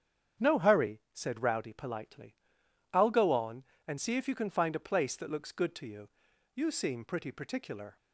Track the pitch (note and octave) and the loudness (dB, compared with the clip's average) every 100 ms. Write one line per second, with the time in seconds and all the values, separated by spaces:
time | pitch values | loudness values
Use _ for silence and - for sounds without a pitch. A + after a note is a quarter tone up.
0 | _ _ _ _ B3+ D4 F3 G3 A2 G#2+ | _ _ _ _ 2 6 6 6 4 -2
1 | _ - C#3 A2+ A#2+ A2+ A2 - C3 A2 | _ -8 -6 0 0 0 -4 -12 -8 -8
2 | A2 - A2+ _ _ _ _ _ _ F3+ | -10 -20 -20 _ _ _ _ _ _ 4
3 | A3 A#3 F#3+ B2+ A2+ A#2+ - _ - C#3+ | 4 6 4 4 0 -10 -16 _ -8 -6
4 | - B3+ C4+ C4 G#3 F3 E3 D#3 - F#3+ | -2 -2 -2 -4 -2 0 0 -2 -2 0
5 | C3 - - D3+ - - F3 - B2 G#2 | 0 -4 -6 -6 -8 -4 -4 -4 -12 -12
6 | G#2 _ _ _ _ - D#4+ - E3+ A#2+ | -16 _ _ _ _ -4 -4 -2 -4 -4
7 | A2+ F3 C#3 - - C3 - G#2+ G#2 _ | -6 -6 -6 -10 -8 -8 -6 -10 -10 _
8 | _ | _